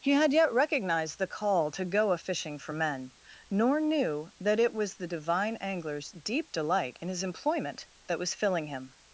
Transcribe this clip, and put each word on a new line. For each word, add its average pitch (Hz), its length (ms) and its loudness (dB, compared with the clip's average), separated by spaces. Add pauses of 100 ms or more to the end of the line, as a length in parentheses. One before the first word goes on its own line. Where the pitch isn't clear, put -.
He 277 100 4
had 285 200 4
yet 311 180 6
recognized 190 680 0
the 190 80 0
call 185 420 2
to 185 160 -4
go 202 260 2
a 170 60 4
fishing 156 400 -6
for - 160 -8
men, 147 400 -2 (380)
nor 247 320 4
knew 185 580 0
that 208 180 2
it 233 160 4
was 208 220 -4
the 180 120 -8
divine 175 500 -2
angler's 160 540 -6
deep 214 420 -6
delight 156 480 0
in 175 80 -4
his 180 120 -6
employment 185 640 -4 (220)
that 170 100 -2
was 180 160 -4
filling 175 340 0
him. 131 260 -8 (200)